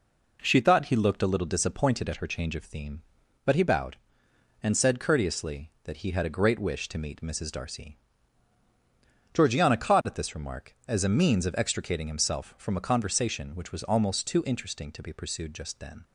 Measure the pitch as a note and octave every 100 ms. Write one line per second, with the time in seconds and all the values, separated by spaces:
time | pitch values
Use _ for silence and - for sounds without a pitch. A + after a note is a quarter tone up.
0 | _ _ _ _ - C3 F3+ F3+ C#3 A#2+
1 | G#2 - G2 F#2 E2+ F2+ F#2 - C#3 A#2+
2 | D#2+ D#2+ D#2+ - E2 D#2 - D#2 D2 D2
3 | - _ _ _ - C#3+ F3+ D#2+ C2 -
4 | _ _ _ _ _ _ G#2+ G#2+ C3 B2
5 | - D3+ F2+ - D#2+ C#2+ D2+ _ - D#2
6 | F#2+ F2 E2 D#2 G#2+ A2+ F#2+ C2+ - E2+
7 | D2+ - E2 D#2 D#2 C#2+ B1+ - D2+ D2+
8 | _ _ _ _ _ _ _ _ _ _
9 | _ _ _ - D3 B2 E3 A2+ - G3
10 | - - - E2 C#2+ B1+ - _ - A2
11 | G2 A2+ F3+ G2 F2 F#2 A2+ - - E2+
12 | D#2 D2+ - D2 - - - F#2 - B2
13 | G2 - A#2 - C#2+ E2+ E2+ E2+ - A2
14 | G#2 F#2 - E3+ - A#2+ - - D2 -
15 | E2 - E2+ - D#2+ D2+ D2 - D2 D2+
16 | -